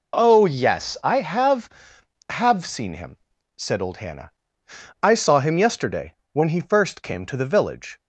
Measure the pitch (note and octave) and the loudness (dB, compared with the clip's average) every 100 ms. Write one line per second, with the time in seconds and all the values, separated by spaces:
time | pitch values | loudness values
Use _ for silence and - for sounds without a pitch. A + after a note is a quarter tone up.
0 | _ - A#3 A3 G3 C3 B2 E2+ - - | _ 2 6 6 4 2 0 0 -6 -4
1 | C#3 B3+ D#3+ G#3 C4+ C4 - - - _ | -2 -2 -2 0 0 0 -4 -20 -20 _
2 | _ _ - - A#3+ G3+ - - G2+ E2 | _ _ -14 0 2 2 -2 -8 -8 -8
3 | D2 - _ _ _ - - G#2+ F#2 F2+ | -14 -18 _ _ _ -14 -4 -4 -4 -8
4 | F#2 C#2+ - _ _ _ _ - - _ | -12 -12 -18 _ _ _ _ -20 -20 _
5 | F#3+ A3 - C#3+ C#3+ E3 A3+ - A2+ F2 | 2 2 4 4 4 2 0 0 -6 -6
6 | C#2 _ _ C#3 D#3+ F3 - G#3 F#3+ - | -10 _ _ -2 0 0 0 0 0 -6
7 | - F2+ F#2 B2+ C3 G3+ G2+ B1 - - | -10 -10 -8 -6 0 0 0 -6 -16 -20